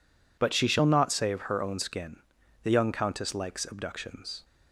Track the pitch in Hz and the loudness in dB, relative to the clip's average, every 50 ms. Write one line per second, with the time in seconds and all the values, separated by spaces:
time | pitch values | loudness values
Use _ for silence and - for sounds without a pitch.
0 | _ _ _ _ _ _ _ _ 120 113 - - 131 117 - - 151 151 151 147 | _ _ _ _ _ _ _ _ 0 0 2 2 2 4 4 4 6 6 6 6
1 | - - - - 113 104 101 98 - - 104 98 98 98 95 95 - - - 95 | 4 4 2 0 0 0 0 -2 -2 -4 -2 -2 -2 -4 -4 -4 -6 -6 -6 -8
2 | 85 80 - - _ _ _ _ _ _ _ _ _ 113 113 117 113 113 - - | -8 -8 -14 -18 _ _ _ _ _ _ _ _ _ 2 4 4 4 2 0 0
3 | 110 101 95 - 101 - - 101 95 92 - - - - 104 98 92 85 - - | -2 -2 -2 -4 -6 -6 -4 -4 -6 -6 -6 -8 -10 -8 -8 -10 -10 -8 -8 -10
4 | - - - - - - - - - _ _ _ _ _ | -12 -12 -12 -12 -12 -14 -14 -14 -16 _ _ _ _ _